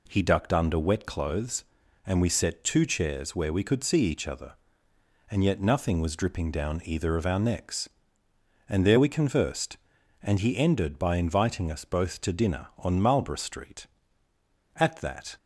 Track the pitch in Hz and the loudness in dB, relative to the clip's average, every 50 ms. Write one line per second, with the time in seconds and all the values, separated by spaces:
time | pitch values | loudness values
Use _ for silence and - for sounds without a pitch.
0 | _ - - 101 90 - 87 82 - - 92 82 85 80 80 80 78 90 104 113 | _ -2 -2 0 2 4 2 2 2 0 2 2 2 2 0 0 2 0 0 0
1 | - - - 80 71 73 78 101 117 123 - - - _ _ _ _ _ _ _ | -2 -10 -6 -6 -4 -4 -4 -4 -6 -6 -8 -10 -12 _ _ _ _ _ _ _
2 | _ 101 95 90 90 87 - - - 85 - - _ - - 156 165 - - - | _ -2 0 2 2 2 2 2 0 0 -2 -2 _ 0 2 2 2 2 0 -2
3 | 85 76 71 67 73 - - 87 80 78 78 95 101 - - 131 - - - 165 | -2 -2 -4 -6 -8 -6 -4 -4 -2 0 0 -2 0 0 -2 -2 0 0 0 2
4 | 120 85 76 - - 71 67 - 67 60 - _ _ _ _ _ _ _ _ _ | 2 0 -2 -4 -6 -8 -8 -10 -12 -18 -18 _ _ _ _ _ _ _ _ _
5 | _ _ _ _ _ _ 107 98 95 98 95 - 92 104 131 143 - 127 92 82 | _ _ _ _ _ _ 0 2 2 2 2 2 2 0 0 2 0 0 0 0
6 | 80 80 80 - 92 90 - 90 85 80 76 76 73 76 78 82 - - 82 78 | 0 -2 -2 -2 -4 -4 -2 -4 -6 -4 -2 -2 -2 -2 -4 -6 -6 -6 -6 -2
7 | 85 82 80 82 80 90 90 98 107 120 104 - - - - - - - _ _ | -2 0 -2 0 0 0 0 0 0 -2 -2 -4 -8 -10 -10 -10 -10 -10 _ _
8 | _ _ _ _ _ _ _ _ _ _ _ _ _ - 104 95 90 101 110 131 | _ _ _ _ _ _ _ _ _ _ _ _ _ -2 0 4 6 6 8 6
9 | 143 147 - 156 151 135 - 143 92 65 67 - - - - - _ _ _ _ | 6 4 2 0 0 2 2 2 0 0 -2 -6 -10 -10 -12 -20 _ _ _ _
10 | _ _ _ _ - 101 101 92 92 120 131 107 143 170 165 110 85 76 73 - | _ _ _ _ -2 0 0 2 2 0 0 2 2 2 2 2 0 -2 -2 -2
11 | 90 87 87 87 87 85 90 98 110 117 - - 90 80 78 - - _ - 90 | 0 0 2 2 0 2 2 2 2 2 0 -4 -4 -4 -6 -8 -8 _ -2 0
12 | 95 92 - - - 101 87 90 117 101 78 65 - - _ - - 90 90 92 | 0 -2 -4 -6 -6 -4 0 0 0 0 0 -2 -8 -16 _ -6 -2 0 2 4
13 | 101 117 139 135 90 78 71 - - - - - - - - - - _ _ _ | 4 4 4 2 0 -2 -6 -8 -8 -10 -12 -12 -16 -16 -18 -18 -18 _ _ _
14 | _ _ _ _ _ _ _ _ _ _ _ _ _ _ _ - 165 156 - - | _ _ _ _ _ _ _ _ _ _ _ _ _ _ _ 2 2 2 2 -4
15 | - 67 65 - - - - _ _ | -8 -6 -6 -8 -14 -16 -16 _ _